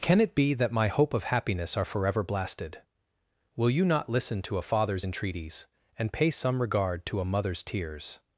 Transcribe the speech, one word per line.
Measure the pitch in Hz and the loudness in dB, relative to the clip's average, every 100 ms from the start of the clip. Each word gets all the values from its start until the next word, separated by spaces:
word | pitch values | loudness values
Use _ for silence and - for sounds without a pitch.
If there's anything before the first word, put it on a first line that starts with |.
can | - 190 | 4 4
it | 220 | 4
be | - 139 | 2 2
that | 131 120 | 2 2
my | 113 110 | 4 2
hope | - 147 | 4 2
of | 113 | 2
happiness | - 120 - 90 85 - | 0 -2 0 -2 -2 -2
are | |
forever | 92 104 95 101 | -2 0 0 0
blasted! | 95 98 92 - 80 - _ _ _ _ _ _ _ | -2 -2 -2 -6 -8 -12 _ _ _ _ _ _ _
Will | - 120 | 0 2
you | 139 | 4
not | 185 151 - | 2 2 0
listen | 120 - 104 | 0 0 -2
to | - 95 | -2 -4
a | |
father's | - 110 104 95 | 0 0 2 0
entreaties, | 92 87 101 87 80 - - _ _ - | -4 -4 -4 -4 -6 -6 -6 _ _ -6
and | 113 | -4
pay | - 160 | 0 2
some | - 131 127 | 2 0 0
regard | 117 101 95 87 | 0 0 0 -4
to | - 101 | -4 -4
a | |
mother's | 92 98 98 87 | 0 0 -2 -4
tears. | - 104 80 76 - - _ | -4 -6 -6 -6 -8 -8 _